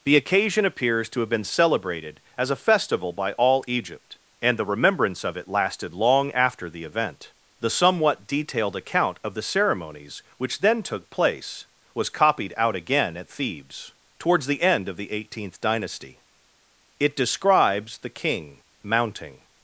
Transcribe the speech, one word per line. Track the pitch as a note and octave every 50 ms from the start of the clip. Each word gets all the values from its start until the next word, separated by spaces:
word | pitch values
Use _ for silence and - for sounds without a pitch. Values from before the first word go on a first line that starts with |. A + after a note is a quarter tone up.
| _
The | C#3+ D3
occasion | C#3+ C3 - F#3 G3 G#3+ G#3+ F3+ G#3+ G3+
appears | F3+ - - C3 A#2+ A#2 A2+ A2 -
to | - B2+
have | A#2 G#2+
been | A#2 G#2+ G2+
celebrated | - - - E3+ E3 D3+ A2+ F2+ F#2 E2+ E2 D#2 D#2 D2 - _ _ _
as | - B2+ C3
a | C#3
festival | - - - A3 G3+ - - B2 G2 F2 F2
by | E2+ G2 G2 G2 -
all | - A#2+ B2+ C3 C3+ -
Egypt, | - B2 B2 G#2+ F2 D#2+ - _ _ - _ _ _ _ _
and | A#2+ A#2+ A#2+
the | A2 G#2+
remembrance | F#2+ G2+ G#2+ C#3+ F#3+ G3 D3+ A#2+ G2 F#2 - -
of | - D#2+
it | F2+ -
lasted | F#2 F#2+ G2+ F#2+ G2 - - G2+ F2 D#2+
long | F#2 G#2+ A#2+ C3 C3+ C#3 C#3
after | - B2+ B2+ B2+ - - F2+ E2+
the | D#2 E2 E2
event: | D#2 D#2 A2+ A2+ F#2 C#2 _ - - _ _ _ _ _ _
the | A#2 A2+
somewhat | - - F3+ F3+ F#3 F3 D#3 D3+ C#3 - G2+
detailed | - C#3 C#3+ D#3 - - A#2 G#2+ G2+ F2+
account | F#2+ - - - F3+ D3+ G2 F2+ - -
of | G#2+ F#2
the | G#2+
ceremonies | - - - F#3+ G#3 G3+ C3 F#2 E2+ D#2 D2+ D2 D2 D2+ - - _ _ _
which | _ B2+ A#2+ - -
then | - G#3 A#3 A#3
took | G3+ - A2+ G2 - _
place | - - E3+ C3 E2 C2+ - - - - - _ _ _ _ _ _
was | A#2+ G#2+
copied | - - - D3+ D3+ D3 - G#2+ F#2+ -
out | - A2+ A#2 G2+
again | F#2 E2+ A2+ C3+ C#3+ A#2+ F2+ E2
at | F2 A2 -
Thebes, | - - C#3+ A#2 F2 D2 C#2 - - - - - _ _ _ _ _
towards | _ - E3 F3+ E3 B2+
the | C3+ C#3+ -
end | E3+ F#3 E3+ A2+ F#2+
of | F#2+ F2+
the | F2 G#2 -
eighteenth | G#2+ G#2+ A2 _ - A2 G#2 F#2+ - -
dynasty. | - A2 A2+ A2+ G2+ E2+ - - - C2 B1+ _ _ _ _ _ _ _ _ _ _ _ _ _ _ _ _
It | _ C#3+ D3 -
describes | - B2+ - - - - G3 F#3+ F3 C#3 G#2 G2 G#2 G#2+ A2+ -
the | - -
king | A#2+ _ - - E3 B2+ F#2+ D#2 C#2+ C#2 - _ _ _ _
mounting | - G2+ A2+ A#2 A#2+ A2 - - E2 D2 C2 - _ _ _ _